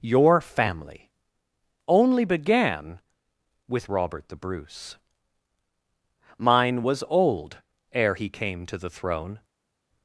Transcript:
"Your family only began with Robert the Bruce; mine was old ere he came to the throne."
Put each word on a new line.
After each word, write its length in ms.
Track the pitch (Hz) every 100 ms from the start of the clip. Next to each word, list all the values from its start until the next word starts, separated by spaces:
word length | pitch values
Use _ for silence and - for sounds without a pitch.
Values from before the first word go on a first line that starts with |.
"Your 400 | 117 127 151 170
family 720 | - - 110 82 73 69 _ _ _ _ _ _ _ _ -
only 380 | 180 254 247
began 760 | 208 175 151 233 180 78 76 90 _ _ _ _ _ _ -
with 200 | 120 -
Robert 420 | 98 87 78 -
the 60 |
Bruce; 640 | 85 92 90 76 - - - _ _ _ _ _ _ _ _ _ _ _ _ _ -
mine 440 | 117 123 123 123
was 220 | 120 135 -
old 480 | 175 180 95 76 - _ _ _
ere 240 | 127 107
he 160 | 92 104
came 380 | - 104 90 90
to 100 | 90
the 140 | 90
throne." 480 | - 92 80 87 107 _ _ _ _ _ _